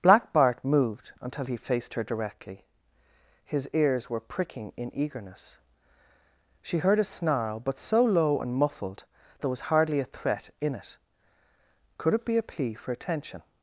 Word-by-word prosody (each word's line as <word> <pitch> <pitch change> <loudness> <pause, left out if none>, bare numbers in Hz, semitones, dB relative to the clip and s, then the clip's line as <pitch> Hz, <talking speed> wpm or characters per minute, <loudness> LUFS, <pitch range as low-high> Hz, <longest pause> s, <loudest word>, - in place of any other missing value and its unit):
Black 195 +6 +7
Bart 130 -6 +4
moved 135 -6 +1
until 130 +2 -5
he 125 -1 -3
faced 120 +1 -2
her 115 - -2
directly. 105 -4 -7 0.8
His 140 -2 -2
ears 135 -6 +2
were 115 -1 -2
pricking 140 - -7
in 120 0 -7
eagerness; 125 -10 -6 1.0
she 170 - -2
heard 195 +5 +4
a - - +5
snarl, 130 - +2
but 135 +3 -4
so 225 - +6
low 165 -10 +3
and 125 - -4
muffled 130 -9 -2 0.3
there 135 - -1
was 125 - -3
hardly 155 -2 +3
a - - -2
threat - - -4
in 150 -2 -1
it; - - -12 1.0
could 160 - +2
it 230 +1 0
be 230 -1 0
a 230 - +3
plea 135 - -5
for 120 +3 -6
attention? 145 - -5
135 Hz, 165 wpm, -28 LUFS, 120-160 Hz, 1.0 s, Black